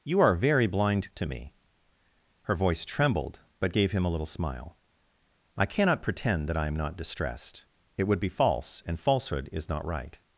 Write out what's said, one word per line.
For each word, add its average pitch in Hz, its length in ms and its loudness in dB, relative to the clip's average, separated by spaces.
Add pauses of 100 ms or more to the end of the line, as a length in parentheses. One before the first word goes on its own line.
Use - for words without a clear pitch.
"You 170 160 2
are 123 160 8
very 123 320 4
blind 101 480 2
to - 100 -4
me." 71 280 -8 (880)
Her 104 120 0
voice 87 300 0
trembled, 104 560 0 (180)
but 92 140 -2
gave 101 200 2
him 95 140 0
a 87 40 0
little 82 160 -2
smile. 71 520 -6 (800)
"I 98 80 2
cannot 185 380 2
pretend 87 440 0
that 80 100 -2
I 78 100 0
am 76 100 -2
not 78 180 -4
distressed; - 720 -8 (320)
it 98 80 0
would 101 140 2
be 92 100 0
false, 87 560 0
and 85 140 -4
falsehood 87 520 0
is 78 160 -6
not 76 180 -4
right. 80 360 -8 (160)